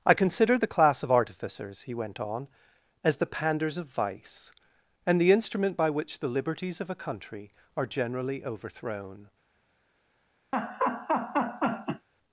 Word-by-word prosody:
I - - +9
consider 220 +6 +5
the 225 - +1
class 155 -9 +5
of - - -2
artificers," 105 -4 +1
he 125 - -9
went 110 -4 -6
on, 110 +6 -5 0.6
"as - - +4
the - - 0
panders 155 0 -1
of 175 - -5
vice, 105 -8 -5 0.5
and 175 0 +5
the 180 +2 +9
instrument 200 -2 +2
by 160 -2 +4
which 150 +1 -4
the - - -2
liberties 160 +5 -3
of - - -6
a 185 - -4
country 105 - -9 0.3
are 140 - +1
generally 130 +1 -3
overthrown." 105 -1 -9
135 Hz, 130 wpm, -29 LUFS, 110-175 Hz, 0.6 s, I